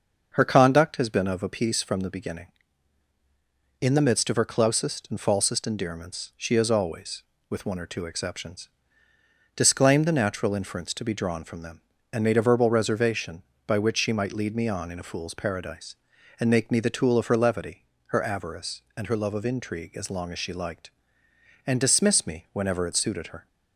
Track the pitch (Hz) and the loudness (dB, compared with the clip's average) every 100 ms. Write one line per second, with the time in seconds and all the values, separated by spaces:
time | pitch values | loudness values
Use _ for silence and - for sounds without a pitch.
0 | _ _ _ - 131 139 131 139 160 - | _ _ _ 0 6 8 8 8 4 0
1 | 117 104 95 92 98 - 113 110 - 98 | 0 0 0 -2 -6 -2 -2 -2 -4 -4
2 | 95 92 92 85 87 _ _ _ _ _ | -4 -6 -8 -10 -14 _ _ _ _ _
3 | _ _ _ _ _ _ _ _ 127 143 | _ _ _ _ _ _ _ _ 2 4
4 | 143 110 - 120 110 - 113 - 143 - | 4 2 2 0 0 2 2 2 -4 -8
5 | - 107 - 101 - 120 120 107 90 82 | -8 -4 0 2 0 -2 -4 -4 -6 -8
6 | 90 - - _ - 113 113 110 87 80 | -12 -14 -16 _ 0 2 4 2 0 -6
7 | - - _ _ _ 104 107 92 85 - | -12 -14 _ _ _ -8 -6 -8 -8 -8
8 | 85 - 90 - 90 90 - _ _ _ | -8 -8 -8 -10 -14 -16 -20 _ _ _
9 | _ _ _ _ _ - - - 135 143 | _ _ _ _ _ 0 2 6 6 6
10 | 156 156 104 - 107 101 95 92 85 - | 4 2 0 0 -2 -2 -6 -10 -10 -8
11 | 117 104 95 82 85 87 82 85 _ _ | -6 -4 -4 -6 -10 -14 -14 -16 _ _
12 | _ 113 110 113 113 120 120 117 107 107 | _ 0 4 4 6 4 6 4 2 2
13 | 117 107 - 82 _ _ - 107 110 - | 2 0 -8 -14 _ _ -2 2 2 0
14 | - 110 98 107 104 113 117 95 85 87 | -2 0 -2 -2 -4 -2 -2 -4 -6 -10
15 | - 92 82 - 110 92 85 78 - - | -10 -8 -8 -4 -4 -4 -8 -12 -16 -20
16 | _ _ - - 117 117 - 117 113 - | _ _ -20 -2 4 4 4 0 0 0
17 | 131 120 - 117 120 117 - - _ _ | 2 2 4 4 4 0 -10 -14 _ _
18 | _ 120 113 98 82 85 - - _ - | _ -2 -2 -4 -6 -10 -12 -14 _ -12
19 | 98 110 104 104 117 127 - 85 82 - | -4 -2 -2 -2 -2 -4 -6 -10 -10 -12
20 | 101 95 87 85 - 90 87 80 - _ | -8 -6 -6 -8 -8 -6 -8 -8 -20 _
21 | _ _ _ _ _ _ - 127 127 - | _ _ _ _ _ _ -4 0 2 2
22 | 202 - - 80 _ 104 98 90 87 - | 2 2 -2 -12 _ -4 -2 -2 -2 -2
23 | 117 92 80 80 _ _ _ | -4 -6 -10 -16 _ _ _